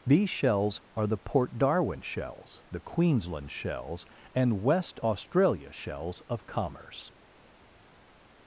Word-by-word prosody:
These 170 +9 +5
shells 105 -6 +2
are 110 -1 +1
the" 110 +1 0
Port 125 -4 +1
Darwin" 140 +5 +3
shells, - - -8
the" - - -6
Queensland" 90 - 0
shells, 80 +9 -6 0.3
and 120 -6 +2
"West 160 +7 +2
Australia" 110 - +2
shells 85 +6 -7
of - - -4
commerce. - - -6
115 Hz, 115 wpm, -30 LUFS, 90-140 Hz, 0.3 s, These